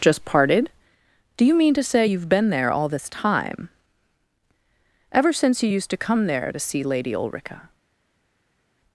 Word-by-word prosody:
"Just 155 -1 +3
parted? 155 - +3 0.7
Do 240 - +4
you 300 +6 +5
mean 315 -3 +5
to 280 - 0
say 240 -3 +2
you've 185 -6 -1
been 200 +3 +3
there 130 -10 0
all 150 +1 -1
this 145 -2 -6
time?" 210 -1 -3 1.4
"Ever 300 +6 +3
since 260 -5 +1
you 230 - +2
used 195 -2 -2
to 185 - -3
come 220 +1 0
there 135 -6 -3
to 150 - -10
see 145 -1 -3
Lady 130 -3 -3
Ulrica? - - -9
195 Hz, 160 wpm, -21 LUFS, 145-240 Hz, 1.4 s, you